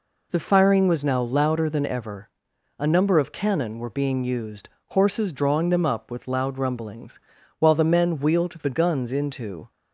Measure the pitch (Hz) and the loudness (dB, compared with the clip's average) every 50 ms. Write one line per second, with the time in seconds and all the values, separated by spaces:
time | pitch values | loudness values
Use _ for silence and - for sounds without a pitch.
0 | _ _ _ _ _ _ - 170 - - 196 190 190 196 196 196 190 185 170 147 | _ _ _ _ _ _ -4 -4 0 2 4 4 6 6 4 4 4 2 2 2
1 | 139 143 131 127 123 117 127 143 147 156 160 160 160 156 151 147 143 - - 123 | 0 0 0 0 0 0 0 0 0 0 0 0 -2 -2 -2 -2 -2 -2 -4 -6
2 | 107 110 101 98 98 _ _ _ _ _ _ _ _ _ _ - 147 151 156 180 | -6 -8 -10 -10 -14 _ _ _ _ _ _ _ _ _ _ -4 -2 2 2 2
3 | 202 196 190 160 135 - - - 196 214 202 165 123 107 110 117 117 120 - 139 | 2 4 2 2 2 0 -6 -4 -2 0 0 0 -2 -4 -6 -6 -8 -6 -2 -2
4 | 139 135 135 131 127 123 127 120 113 107 107 101 - - _ _ _ _ - 190 | -2 0 0 -2 -2 -2 -2 -4 -4 -6 -10 -12 -14 -16 _ _ _ _ 2 2
5 | 196 202 - - 220 190 147 - 143 139 147 156 170 175 175 175 175 147 120 110 | 2 2 2 0 -4 -4 -2 0 0 2 2 2 2 0 0 0 2 0 -2 -2
6 | _ _ 120 123 - - 131 131 131 135 131 135 135 131 127 117 113 107 98 113 | _ _ -12 -10 -6 -4 -2 -2 -2 -2 -2 -2 -2 -2 -2 -4 -8 -10 -10 -12
7 | - - - - _ _ _ _ _ _ _ _ 156 160 156 147 160 160 170 175 | -14 -18 -20 -20 _ _ _ _ _ _ _ _ 4 4 4 4 4 4 4 2
8 | 175 175 170 139 139 156 160 170 175 175 - 165 - 143 120 160 165 180 160 135 | 2 0 0 0 0 2 2 2 0 -2 -6 -6 -6 -4 0 0 0 0 0 -2
9 | 123 117 127 143 147 143 135 - 120 104 95 78 113 - _ _ _ _ | -2 -2 -2 -2 -4 -4 -6 -6 -8 -8 -8 -10 -12 -16 _ _ _ _